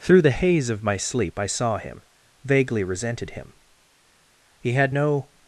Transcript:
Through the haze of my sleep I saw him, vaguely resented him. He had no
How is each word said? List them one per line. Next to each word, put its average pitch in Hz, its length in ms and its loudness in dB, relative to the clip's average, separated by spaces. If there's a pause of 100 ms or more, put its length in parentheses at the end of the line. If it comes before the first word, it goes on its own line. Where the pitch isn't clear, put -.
Through 180 220 6
the 139 160 2
haze 165 320 2
of 107 100 -4
my 104 160 0
sleep 101 400 -4
I 101 80 -4
saw 110 320 -2
him, - 240 -12 (420)
vaguely 131 400 0
resented 95 480 -6
him. - 220 -14 (1040)
He 123 120 -4
had 135 240 0
no 143 380 0 (180)